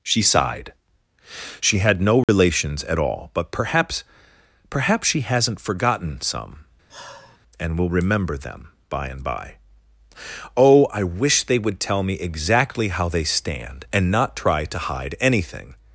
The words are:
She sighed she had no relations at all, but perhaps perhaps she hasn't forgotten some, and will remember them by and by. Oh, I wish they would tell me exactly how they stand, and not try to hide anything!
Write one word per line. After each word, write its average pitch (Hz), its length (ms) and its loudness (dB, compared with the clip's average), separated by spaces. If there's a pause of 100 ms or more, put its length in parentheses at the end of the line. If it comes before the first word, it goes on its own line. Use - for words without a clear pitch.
She - 180 0
sighed - 520 2 (840)
she - 200 0
had 98 220 2
no 107 180 4
relations 90 640 2
at 82 160 -4
all, 62 340 -4
but 87 180 -6
perhaps - 520 -2 (680)
perhaps 143 380 0
she 156 140 0
hasn't 120 380 -2
forgotten 95 640 -2
some, - 440 -8 (920)
and 82 180 -2
will 87 120 2
remember 90 480 0
them 67 320 -12 (200)
by 71 180 -4
and 67 160 -10
by. 58 320 -8 (1000)
Oh, 139 380 10
I 104 100 0
wish 95 400 0
they 123 160 2
would 104 200 -2
tell 98 240 -2
me 95 120 -2
exactly 92 720 0
how 87 220 -2
they 85 140 0
stand, - 680 -6
and 92 180 2
not 110 260 0
try 78 300 0
to - 120 -8
hide 67 420 -6
anything! 113 560 -4 (180)